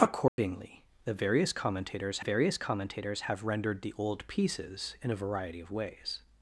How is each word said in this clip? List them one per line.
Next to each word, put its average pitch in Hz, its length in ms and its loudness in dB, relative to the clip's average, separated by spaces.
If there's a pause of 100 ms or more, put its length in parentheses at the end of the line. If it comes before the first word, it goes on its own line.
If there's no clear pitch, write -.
Accordingly, - 800 0 (220)
the 117 80 0
various 110 400 4
commentators 98 720 -2
various 131 380 2
commentators 101 680 -2
have 101 160 -2
rendered 107 400 0
the 104 160 -4
old 104 300 0
pieces - 720 -2
in 123 80 0
a 107 60 0
variety 95 420 -4
of 85 100 -12
ways. - 540 -6 (200)